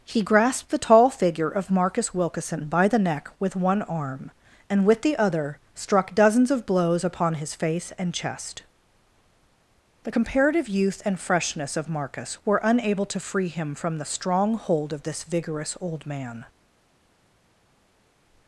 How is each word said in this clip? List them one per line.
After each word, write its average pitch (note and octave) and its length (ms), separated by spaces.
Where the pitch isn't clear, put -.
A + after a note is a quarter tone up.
He - 160
grasped G#3+ 500
the D4+ 60
tall A#3 320
figure D#3+ 400
of F#3+ 220
Marcus F#3 420
Wilkeson E3 520
by E3+ 220
the A3+ 120
neck E3+ 300
with F#3+ 160
one F#3+ 280
arm, C#3+ 480
and G3 160
with A3 160
the D4+ 160
other D#3+ 420
struck - 380
dozens G#3+ 380
of B3+ 140
blows F3 380
upon E3 320
his D3+ 200
face E3 420
and F3+ 160
chest. - 500
The A#3 80
comparative C4+ 600
youth G3 340
and G3 160
freshness D#3+ 560
of D#3 140
Marcus D3 560
were G3+ 180
unable G#3+ 440
to G3+ 120
free F#3+ 300
him D3+ 260
from D#3+ 220
the D3 80
strong G3 520
hold D3+ 360
of C#3+ 100
this - 200
vigorous D#3+ 580
old D#3+ 240
man. B2+ 400